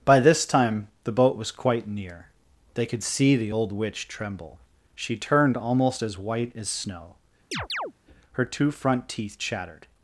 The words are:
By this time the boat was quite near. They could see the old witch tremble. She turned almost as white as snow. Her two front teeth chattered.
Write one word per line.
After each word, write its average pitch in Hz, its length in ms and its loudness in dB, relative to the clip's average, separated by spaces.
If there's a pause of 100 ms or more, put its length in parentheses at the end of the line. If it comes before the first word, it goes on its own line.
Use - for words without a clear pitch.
By 135 160 8
this - 260 6
time 110 420 0 (160)
the 120 80 -4
boat 127 260 4
was 110 140 -8
quite 117 360 -2
near. 92 380 -10 (480)
They 117 140 -2
could 113 180 -8
see 139 320 4
the 107 160 -2
old 107 240 -2
witch 104 340 -6
tremble. 95 520 -12 (360)
She - 220 -6
turned 143 400 4
almost 127 460 2
as 101 160 -6
white 113 360 -4
as 107 140 -8
snow. 85 460 -10 (1200)
Her 127 120 -2
two 143 240 -2
front 127 380 -2
teeth 104 320 -10
chattered. 90 480 -10 (180)